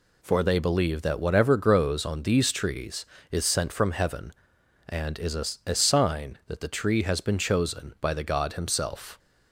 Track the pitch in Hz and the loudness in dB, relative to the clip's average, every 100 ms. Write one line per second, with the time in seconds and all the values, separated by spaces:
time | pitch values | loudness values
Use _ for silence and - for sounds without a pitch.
0 | _ _ - 90 90 90 87 87 87 78 | _ _ 0 2 4 2 2 2 2 0
1 | 80 76 85 95 120 123 107 101 73 73 | -2 -2 2 4 4 4 6 4 4 0
2 | 85 78 76 123 127 - 90 64 58 - | -4 -4 2 2 2 -2 -4 -4 -10 -12
3 | - - _ 90 - - 85 - 104 87 | -14 -20 _ -2 0 0 -2 0 0 0
4 | 87 - - - _ _ _ _ - 80 | -2 -2 -12 -16 _ _ _ _ -8 -6
5 | 78 78 85 80 - - - 85 - 143 | -4 -4 -4 -4 -6 -8 -4 0 2 4
6 | 107 76 71 67 - 80 78 - 104 113 | 2 0 -8 -14 -14 -10 -8 -2 0 2
7 | 92 90 - 98 - 92 82 - 71 - | 0 -2 0 -2 0 0 0 -4 -12 -4
8 | 78 78 76 73 71 - 85 - 58 - | -2 -2 -2 -2 -2 -4 -4 -2 -4 -8
9 | - - _ _ _ | -16 -20 _ _ _